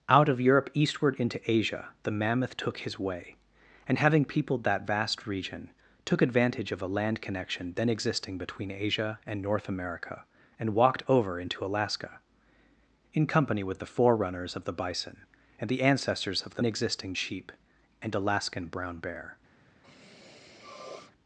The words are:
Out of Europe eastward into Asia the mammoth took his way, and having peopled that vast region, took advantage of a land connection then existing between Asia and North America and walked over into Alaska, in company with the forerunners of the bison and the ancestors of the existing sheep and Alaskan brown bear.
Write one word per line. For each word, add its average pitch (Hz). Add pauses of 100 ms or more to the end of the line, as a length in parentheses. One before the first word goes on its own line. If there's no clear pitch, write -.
Out 143
of 127
Europe 135
eastward 147
into 120 (100)
Asia 113 (140)
the 113
mammoth 113
took -
his -
way, 92 (500)
and 131
having 151
peopled 135
that 101
vast 104
region, 92 (340)
took -
advantage 120
of 95
a 95
land 107
connection 90
then 113
existing 107
between 95
Asia 107
and 107
North 101
America 90 (360)
and 110
walked 123
over 101
into 92
Alaska, 101 (960)
in 156
company 113
with 95
the -
forerunners 95
of 92
the 95
bison 90 (400)
and 110
the 127
ancestors 107
of -
the 123
existing 107
sheep - (500)
and 107
Alaskan 101
brown 87
bear. 85 (1900)